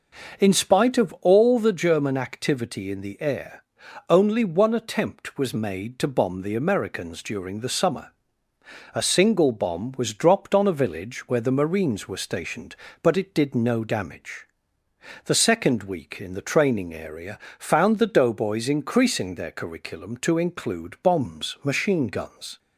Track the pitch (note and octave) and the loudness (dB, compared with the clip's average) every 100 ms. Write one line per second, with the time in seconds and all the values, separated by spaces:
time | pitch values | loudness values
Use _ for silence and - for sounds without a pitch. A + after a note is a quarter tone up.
0 | _ - - - G3 F#3 - F#3+ B3 B3+ | _ -20 -20 2 4 4 4 4 4 2
1 | F#3+ - F3+ G3+ A#3+ B3 A3 F3 E3+ D#3 | 0 0 6 6 6 4 2 0 2 2
2 | C#3 C3+ B2+ - - C3+ A2+ - F#2+ G2 | 2 -2 -4 -6 -2 -2 -4 -8 -8 -8
3 | G2+ G2 D3+ A2 D#2 - _ _ - - | -8 -6 -4 -4 -8 -18 _ _ -20 -20
4 | - E3+ G#3 A3+ G#3+ D#3+ A3 A3+ - - | 2 4 4 2 0 2 2 2 -4 -4
5 | G#3+ - - - B2+ A2 G#2+ F#2+ A2 C3 | -4 -6 -14 -6 -4 -2 -4 -4 -8 -4
6 | D3+ C3+ G2 F#2 F#2+ A2 D#3+ G3 G2+ - | -2 0 0 -2 -6 -2 0 -2 -4 -8
7 | E2+ E2+ - G#2 F2+ G#2 B2 - F#3 B2+ | -10 -12 -8 -8 -8 -8 -6 -2 -2 -2
8 | - _ _ _ _ _ - - - A#2 | -14 _ _ _ _ _ -20 -20 -8 -4
9 | - - G#3 F#3+ C#3+ A2 F#2 E2+ A#2+ C3 | 0 4 4 6 2 2 -4 -4 -6 -4
10 | A#2 G#2+ D#3+ F#3+ - G3+ G3+ D3+ A#2+ D#2+ | -6 4 4 4 4 2 2 2 -2 -2
11 | G#2 - - B2 A#2+ C3 D3+ G3 E3+ G2 | -10 -12 -2 0 2 0 2 0 0 -2
12 | - F#2 - G2+ D#2 - - - - - | -6 -10 -6 -6 -6 -12 -14 -20 -20 0
13 | E3+ E3 F#3 - C#3 C3 A#2 A#2 A2 A2+ | 2 2 -2 0 0 2 0 0 -2 -4
14 | F#2+ - - - - _ _ _ _ _ | -4 -12 -18 -18 -20 _ _ _ _ _
15 | - - - D3 - A3+ D#3+ A2+ G2 F2+ | -20 -16 -2 2 2 4 2 0 -4 -10
16 | - - F2+ F#2 - D#3+ C#3+ A2 F2 D#2+ | -10 -14 -10 -10 0 2 4 0 -4 -10
17 | D#2+ D#2+ F2 G#2+ - - - D#3 G3 G#3 | -12 -12 -12 -14 -18 -16 0 4 4 2
18 | A3+ E3 B2 G#2+ G#2+ A2 A#2 D3 - A#3+ | 4 4 4 2 -2 -2 -2 -2 0 0
19 | C4 - F#2+ F2 E2+ - F2+ D#2+ - E2+ | 0 0 -6 -6 -10 -8 -10 -10 -12 -12
20 | F2+ B2 - E3 F3 F3 - F2 E2+ - | -10 -4 0 0 0 -4 -6 -6 -8 -8
21 | F#3 F3 G#2 D#2 - - C#3 C3+ - F3+ | -4 -2 -4 -8 -12 -6 -4 -2 -2 -2
22 | B2 - D2+ _ - - _ | -2 -6 -10 _ -18 -18 _